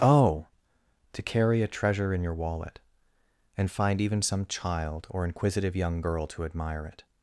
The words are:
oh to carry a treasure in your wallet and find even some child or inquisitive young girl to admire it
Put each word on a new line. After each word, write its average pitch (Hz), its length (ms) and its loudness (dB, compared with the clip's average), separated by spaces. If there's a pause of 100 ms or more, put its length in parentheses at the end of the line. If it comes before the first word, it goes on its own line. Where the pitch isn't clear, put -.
oh 127 460 6 (640)
to - 80 -8
carry 113 400 2
a 107 60 0
treasure 101 460 0
in 90 100 0
your 85 100 -2
wallet 82 460 -6 (760)
and 98 120 0
find 101 320 0
even 104 200 0
some 98 240 -2
child 80 640 -4
or 92 160 -4
inquisitive 95 500 -2
young 85 260 -2
girl 80 300 -2
to - 160 -8
admire 80 400 -6
it - 180 -16 (200)